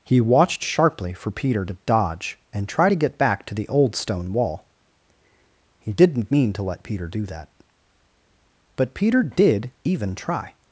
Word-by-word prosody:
He 125 - +4
watched 160 +9 +4
sharply 135 - +1
for 100 +4 -7
Peter 110 -2 -2
to 90 0 -9
dodge 105 -8 0
and 100 -1 -5
try 170 - +3
to 200 - +3
get 150 -6 -1
back 100 0 +1
to - - -9
the 105 -1 -5
old 140 -5 +2
stone 90 0 -4
wall. 120 +2 -2 1.1
He 110 - -7
didn't 140 - +4
mean 135 -7 +3
to 100 - -6
let 90 -2 -6
Peter 95 -6 -7
do 105 +5 -5
that. 80 -6 -13 1.3
But 130 - -1
Peter 230 +6 +3
did 125 - +2
even 105 - -2
try. 95 - -6
110 Hz, 170 wpm, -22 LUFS, 100-145 Hz, 1.3 s, He